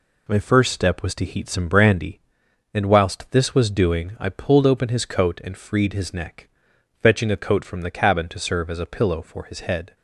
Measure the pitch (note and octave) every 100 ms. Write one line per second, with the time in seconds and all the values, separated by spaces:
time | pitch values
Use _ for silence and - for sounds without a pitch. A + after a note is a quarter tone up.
0 | _ _ - G#2 - B2+ A#2+ - F2+ -
1 | F#2+ - F2 G2+ - - F2 F#2+ G#2+ F2+
2 | F#2 - _ _ _ _ _ G#2+ G2 G#2
3 | F#2+ - - C3 C3 C#3 A2+ G2+ F2+ E2+
4 | E2+ A2 G2 - - C#3+ C#3 C3 A#2+ A#2+
5 | - - F2+ F2 F#2 F#2 - G#2 G2+ G2
6 | F2+ F2+ D#2+ - _ _ _ _ _ _
7 | A2+ A2 A2 G2 - G2+ - F#2+ E2+ -
8 | G#2+ F2 E2 F#2 - F2+ E2 E2+ E2+ -
9 | G#2+ D#2+ - F#2+ - F2 - F2 D#2+ _